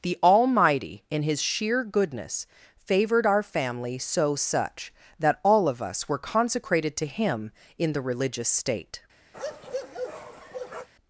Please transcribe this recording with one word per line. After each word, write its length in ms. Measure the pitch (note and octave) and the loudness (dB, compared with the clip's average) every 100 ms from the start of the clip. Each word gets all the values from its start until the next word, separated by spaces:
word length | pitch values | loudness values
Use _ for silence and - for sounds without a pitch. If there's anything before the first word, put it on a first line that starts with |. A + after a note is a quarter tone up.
The 160 | F#3 E3 | -4 4
Almighty 800 | F3 G3+ C4 A#3+ E3+ C#3 F2+ F#2+ _ | 6 6 4 4 4 4 -2 -14 _
in 120 | D3+ | -2
his 180 | D3+ D3 | -2 -2
sheer 420 | - - G#3+ B3 | -2 -2 -2 -2
goodness 640 | A3+ G3+ F#3 B2+ D#2 - - _ - | 0 0 0 -4 -8 -10 -10 _ -20
favored 520 | _ - F#3+ G#3+ A#3 A3 | _ 0 2 4 4 4
our 160 | G#3 | 2
family 560 | G#3 E3 C3 B2 B2 B2+ | 2 -2 -2 -4 -6 -6
so 360 | - - D3 | -2 0 2
such, 560 | C#3+ - D3 G#2+ - - _ - _ | 0 0 0 -2 -6 -16 _ -20 _
that 200 | D#3 - | 0 2
all 240 | G3 G#3+ E3 | 4 4 4
of 160 | B2 | 0
us 240 | G2+ - - | -6 -6 -4
were 120 | C#3+ | -6
consecrated 760 | - A3 A#3+ A#3+ - E3+ D3+ | 0 0 0 -2 0 0 0
to 120 | - D3+ | -4 -6
Him 440 | - G#3+ A2+ G#2+ _ - - | -2 -2 -2 -6 _ -20 -4
in 140 | E3 | -2
the 100 | D3 | -2
religious 480 | B2+ B2 C3+ A#2+ A#2 | -2 -2 -2 -2 -4
state. 540 | - - G#2+ - - _ _ _ - D5 - - C5 - A#4+ B4+ - B4+ - - B4+ - A#4 B4+ _ | -2 -2 -4 -6 -20 _ _ _ -12 -10 -10 -10 -10 -8 -10 -10 -10 -16 -20 -14 -12 -10 -12 -14 _